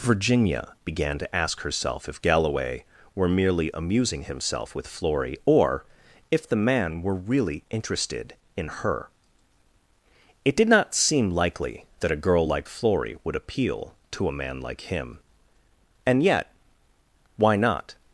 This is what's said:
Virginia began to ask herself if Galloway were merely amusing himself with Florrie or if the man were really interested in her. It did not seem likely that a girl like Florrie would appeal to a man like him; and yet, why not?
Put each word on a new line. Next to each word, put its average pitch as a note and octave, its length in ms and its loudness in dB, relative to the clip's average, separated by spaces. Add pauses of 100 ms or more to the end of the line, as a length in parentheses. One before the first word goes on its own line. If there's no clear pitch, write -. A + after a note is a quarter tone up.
Virginia G#2 680 2 (140)
began D2 360 -2
to - 160 -8
ask E2 260 -2
herself C2+ 480 -6
if - 140 -14
Galloway C#2+ 640 2 (280)
were F#2 160 0
merely F2+ 460 2
amusing F2 480 -2
himself C2+ 500 -8
with - 140 -8
Florrie C#2 580 -2
or F2+ 400 4 (460)
if D#3+ 180 -2
the A#2+ 60 2
man G#2 480 0
were G2 100 0
really F#2+ 560 -2
interested E2+ 640 -6 (240)
in D#2+ 120 -6
her. D2+ 420 -6 (1400)
It C#3 100 2
did A3 140 4
not A3 260 4
seem A2 400 2
likely E2+ 500 -2 (140)
that D#2+ 140 0
a - 20 0
girl E2+ 320 2
like D2 240 -2
Florrie D#2 560 -2
would - 140 -4
appeal - 580 -4 (160)
to - 160 -4
a D2+ 60 -2
man C2+ 280 -8
like B1+ 200 -10
him; C2 400 -6 (840)
and C3 200 4
yet, D#3+ 240 2 (880)
why G#2+ 180 6
not? G#2 400 0 (180)